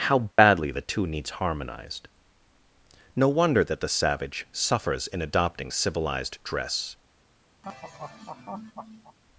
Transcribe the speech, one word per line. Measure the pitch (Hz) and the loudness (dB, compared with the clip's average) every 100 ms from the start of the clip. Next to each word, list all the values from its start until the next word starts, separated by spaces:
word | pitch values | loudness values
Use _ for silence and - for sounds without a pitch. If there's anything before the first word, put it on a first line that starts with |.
How | - 135 | 4 2
badly | 107 - 107 92 76 | 4 8 8 8 2
the | 65 | -4
two | - - | -4 -2
needs | 90 78 71 | 0 -2 -6
harmonized! | - 92 78 65 57 57 - - _ _ _ _ _ _ _ _ - - | -4 -2 -2 -6 -10 -12 -14 -14 _ _ _ _ _ _ _ _ -20 -8
No | - 135 | 2 2
wonder | 147 170 117 | 4 4 4
that | 82 76 | 0 -2
the | 80 | -2
savage | - 78 71 71 - - | 0 0 0 -4 -8 -10
suffers | - - 117 - 67 | -6 -2 0 0 -4
in | - 90 | -4 -6
adopting | 78 90 85 - 67 | 0 2 2 -2 -6
civilized | - 98 85 78 67 64 - | -2 -2 0 -2 -2 -6 -10
dress. | - 71 65 - - - _ _ _ _ _ _ 190 - 160 - 147 - 190 156 - 202 220 - 220 220 - _ _ | -6 -6 -4 -6 -8 -14 _ _ _ _ _ _ -18 -16 -18 -14 -16 -14 -16 -16 -14 -14 -14 -16 -16 -20 -20 _ _